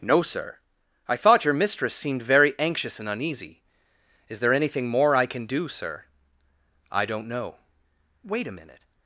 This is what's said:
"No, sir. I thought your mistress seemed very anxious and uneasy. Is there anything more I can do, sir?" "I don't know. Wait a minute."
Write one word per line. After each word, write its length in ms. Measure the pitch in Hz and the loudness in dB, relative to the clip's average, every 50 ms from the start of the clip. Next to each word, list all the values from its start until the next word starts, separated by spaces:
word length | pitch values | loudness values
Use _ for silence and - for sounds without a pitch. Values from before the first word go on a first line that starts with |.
"No, 200 | - 104 135 170 | 2 4 2 2
sir. 360 | 165 - - 90 76 - - _ _ _ _ _ _ _ _ _ _ | 2 0 -6 -8 -8 -10 -14 _ _ _ _ _ _ _ _ _ _
I 80 | - 120 | -4 -4
thought 300 | - - 214 240 226 - | 4 6 6 6 6 4
your 80 | 147 143 | 2 2
mistress 400 | 143 196 202 - - 135 113 - | 2 0 0 0 -2 -4 -4 -4
seemed 300 | - - 147 135 127 117 | -4 -4 -4 -4 -4 0
very 300 | 117 135 143 147 147 - | 4 6 6 6 6 2
anxious 420 | - 151 165 165 - - 117 - - | -2 -2 -2 -2 -4 -6 -6 -8 -8
and 80 | 107 | -6
uneasy. 560 | 107 104 107 139 165 147 107 98 - 110 _ _ _ _ _ _ _ _ _ _ _ _ _ _ | -6 -4 -4 -4 -6 -6 -8 -12 -16 -18 _ _ _ _ _ _ _ _ _ _ _ _ _ _
Is 120 | _ 113 104 | _ -8 0
there 140 | 120 120 127 | 2 2 4
anything 340 | 139 151 143 - 143 123 | 4 2 0 -2 -4 -4
more 280 | 120 117 123 147 147 139 | 0 2 4 4 6 4
I 100 | 127 127 | 4 2
can 200 | 127 - 123 117 | 0 -4 -10 -8
do, 220 | 110 131 143 175 | -4 -4 -4 -4
sir?" 380 | 147 - - - 82 76 - - _ _ _ _ _ _ _ _ _ _ _ _ _ _ _ _ _ | -6 -10 -8 -8 -8 -10 -10 -14 _ _ _ _ _ _ _ _ _ _ _ _ _ _ _ _ _
"I 140 | - 101 104 | -2 -2 -2
don't 220 | 104 110 107 107 | -2 -4 -8 -6
know. 300 | 113 117 123 113 87 - _ _ _ _ _ _ _ _ _ _ _ _ _ _ | -6 -6 -6 -6 -8 -10 _ _ _ _ _ _ _ _ _ _ _ _ _ _
Wait 240 | 202 202 233 214 | -6 -6 -6 -6
a 40 | 127 | -8
minute." 300 | 95 87 80 78 62 _ _ _ _ _ _ | -10 -12 -16 -20 -20 _ _ _ _ _ _